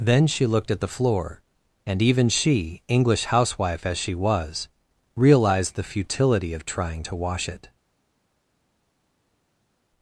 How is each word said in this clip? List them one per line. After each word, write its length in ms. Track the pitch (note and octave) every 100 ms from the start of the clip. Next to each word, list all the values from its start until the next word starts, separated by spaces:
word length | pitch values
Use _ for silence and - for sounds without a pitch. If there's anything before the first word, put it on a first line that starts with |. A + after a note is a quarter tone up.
Then 240 | A2 B2+
she 220 | D#3 - B2
looked 240 | A2 -
at 80 | G#2
the 80 | -
floor. 560 | - B2+ G2+ D#2+ - _ _ _ _
And 160 | - F#2+
even 260 | A2+ B2+ A#2+
she, 540 | - D#3+ B2+ D#2+ E2+ -
English 380 | B2 A#2+ G#2
housewife 600 | - A#2+ B2 - F2+ E2+
as 140 | F#2 F2
she 160 | -
was, 520 | F2 G2 G2+ D2+ - - _ _ _ _
realized 600 | - C3+ C#3 G#2+ F#2+ F#2
the 80 | -
futility 720 | - G2+ F#2 - C3+ G#2+ F2+
of 100 | D#2+
trying 400 | - - E2+ D#2+
to 140 | D#2+ F2
wash 320 | F2 F#2 -
it. 220 | D#2+ - _ _ _ _ _ _ _ _ _ _ _ _ _ _ _ _ _ _ _ _ _ _ _